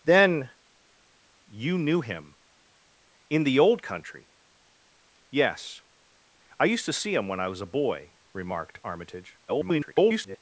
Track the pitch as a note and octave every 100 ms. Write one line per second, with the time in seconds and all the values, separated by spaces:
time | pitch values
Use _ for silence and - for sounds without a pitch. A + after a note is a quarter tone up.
0 | D3+ F#3 G3 D#3+ B2+ _ _ _ _ _
1 | _ _ _ _ _ G#2+ C3+ F#3 D3+ E3+
2 | A2+ E2+ D2 _ _ _ _ _ _ _
3 | _ _ _ D3+ C#3+ C3 F3+ A#3 - F2
4 | - C2 _ _ _ _ _ _ _ _
5 | _ _ _ C#3 B2+ D#2 - - _ _
6 | _ _ _ _ _ - E3 A3+ - D3
7 | G#3 E3+ G2 F#2+ F#2 F#2 F#2 C#3 C3+ D2+
8 | D2+ _ _ G2 F2+ F2 D#2+ - G2+ E2+
9 | E2+ F#2 F#2 - - - F#3 D#3+ - -
10 | G#3 A3 G3 F#3+